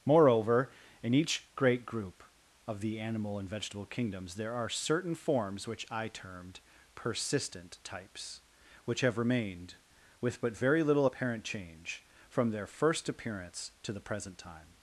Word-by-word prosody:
Moreover, 120 -4 +8 0.3
in 115 +2 +1
each 150 +3 +4
great 125 -2 +4
group 105 -6 -7 0.4
of 110 -3 -6
the 110 0 -3
animal 110 -2 -3
and 95 -2 -7
vegetable 100 -1 -6
kingdoms, 95 -6 -5
there 110 +2 -4
are 120 -3 -2
certain 165 - +1
forms 110 -10 -1
which 115 -2 -6
I 110 -1 -3
termed 95 -2 -13 0.4
PERSISTENT 90 -2 -2
TYPES, - - -10 0.4
which 120 -1 0
have 125 -3 +4
remained, 105 -8 0 0.4
with 120 -1 -2
but 120 -4 -1
very 140 +9 +5
little 145 -2 +5
apparent 125 -4 +1
change, 85 -6 -7 0.2
from 120 -3 +2
their 105 -2 -5
first 155 - +2
appearance 95 -7 -6
to - - -4
the 100 - -9
present 100 -4 -7
time. 85 -1 -16
110 Hz, 150 wpm, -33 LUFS, 95-125 Hz, 0.4 s, Moreover